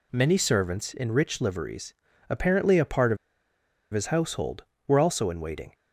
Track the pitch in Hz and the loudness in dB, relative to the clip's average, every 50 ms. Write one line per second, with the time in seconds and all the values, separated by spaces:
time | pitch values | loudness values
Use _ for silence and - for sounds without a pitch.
0 | _ _ - 123 127 151 185 190 - - 123 101 95 87 90 101 - - - - | _ _ 0 2 2 4 2 2 2 2 2 2 2 0 -4 -6 -6 -10 -8 -6
1 | 127 113 110 135 165 - - - 127 101 90 90 76 55 53 - - - _ _ | -4 0 0 0 0 0 -2 -4 -4 -2 -2 -4 -6 -6 -8 -10 -12 -16 _ _
2 | _ _ _ _ _ _ - - - 180 185 196 - 196 190 170 143 - - 139 | _ _ _ _ _ _ -6 -2 0 2 2 2 4 4 4 4 4 0 2 2
3 | 127 117 110 - _ _ _ _ _ _ _ _ _ _ _ _ _ _ 104 107 | 2 2 2 -2 _ _ _ _ _ _ _ _ _ _ _ _ _ _ -4 -4
4 | 101 - 156 165 165 - - - 78 64 - - _ _ _ _ _ - 139 143 | -2 0 -2 -2 -2 -2 -4 -4 -4 -6 -6 -10 _ _ _ _ _ 2 4 4
5 | 151 175 - - 110 90 85 82 78 80 78 69 65 - _ _ _ _ | 4 2 0 0 -2 -2 -2 -4 -6 -8 -8 -8 -12 -16 _ _ _ _